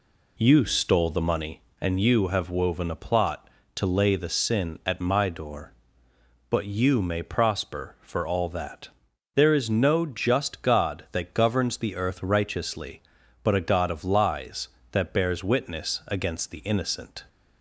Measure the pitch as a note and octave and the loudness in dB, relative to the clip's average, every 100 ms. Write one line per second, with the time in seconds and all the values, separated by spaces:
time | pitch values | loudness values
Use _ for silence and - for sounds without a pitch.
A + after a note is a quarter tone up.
0 | _ _ _ _ A2+ D3 A2 - - F#2 | _ _ _ _ 6 6 4 -2 4 4
1 | E2+ E2+ E2 E2 D#2 D#2 _ _ F#2 F#2+ | 4 0 0 0 -4 -10 _ _ -2 2
2 | A2 A#2+ F#2 F#2 E2+ F2+ F2+ E2 E2+ D#2+ | 2 2 2 0 -2 0 0 0 -4 -6
3 | - A2+ F#2 D2 _ _ _ - F#2+ F#2 | 0 2 2 -2 _ _ _ -4 0 2
4 | G2+ F#2+ E2+ - - A2 E2+ D#2+ - F2 | 2 2 -2 -4 -2 -2 -2 -4 -6 -4
5 | F2+ G2 G2+ E2 D2+ D2 C#2+ _ _ _ | 0 0 0 -4 -12 -12 -14 _ _ _
6 | _ _ _ _ _ A2 G2+ G2+ C3 B2+ | _ _ _ _ _ -2 -2 0 2 2
7 | F2+ E2+ E2+ - A2+ G2+ - D2 C2 - | 0 -2 -4 0 0 0 -6 -10 -12 -16
8 | - F2+ D#2+ F2+ F2 E2+ D2 - - _ | -8 -6 -2 -2 -2 -6 -10 -12 -20 _
9 | _ _ _ - D#3 D3+ A2 A2 C3+ E3 | _ _ _ 2 4 4 2 2 2 2
10 | E3 A2+ A2+ C3 C#3+ - B2+ A2+ D#2+ D2 | -2 -4 0 0 0 -4 2 2 2 -4
11 | - F#2 E2+ - A2+ B2+ B2 - A2 F2+ | -6 -6 -4 2 2 2 -2 -2 -6 -2
12 | F#2 F#2 F#2 G#2 G2+ F2+ - - C#2+ C2 | -4 -4 0 2 2 -4 -6 -8 -12 -14
13 | _ _ _ _ A2 G2 E2+ F#2 F2+ E2 | _ _ _ _ 0 0 2 0 2 -2
14 | F#2 G2+ G2+ D2 C2 - - _ _ G2+ | 0 2 2 -2 -10 -12 -12 _ _ -2
15 | F2+ G2+ F2+ F2 F#2 B2+ - D#2+ - - | 0 0 0 -2 0 -2 -2 -8 -6 -8
16 | - G2+ F2+ D#2+ - D2+ G2 G#2 D#2+ - | -6 -4 -4 -4 -8 -8 -2 -2 -2 -8
17 | - - - _ _ _ | -10 -18 -20 _ _ _